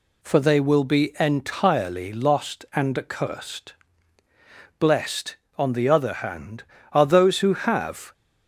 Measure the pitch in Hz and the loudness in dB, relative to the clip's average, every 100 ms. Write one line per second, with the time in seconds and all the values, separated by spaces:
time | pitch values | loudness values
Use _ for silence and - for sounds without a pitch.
0 | _ _ - 160 143 147 139 147 135 147 | _ _ 0 2 4 2 4 2 2 0
1 | 147 - 151 143 131 - 196 143 90 90 | 0 0 0 0 -4 0 2 2 -2 -6
2 | 92 110 135 143 - - - 147 139 135 | -8 -2 0 0 -2 -16 -6 -2 -2 -4
3 | - - 117 - - - - _ _ _ | -8 -6 -6 -6 -12 -14 -16 _ _ _
4 | _ _ _ _ _ - - _ 156 143 | _ _ _ _ _ -20 -20 _ 2 2
5 | - - - - _ - 139 120 123 156 | -2 -10 -10 -16 _ -4 -2 0 2 2
6 | 127 90 104 85 71 113 - - _ 147 | 2 -6 -8 -10 -14 -18 -20 -20 _ 2
7 | 143 180 190 - 196 185 - 196 82 - | 6 6 4 2 -2 0 -2 -2 -4 -10
8 | - _ _ _ | -18 _ _ _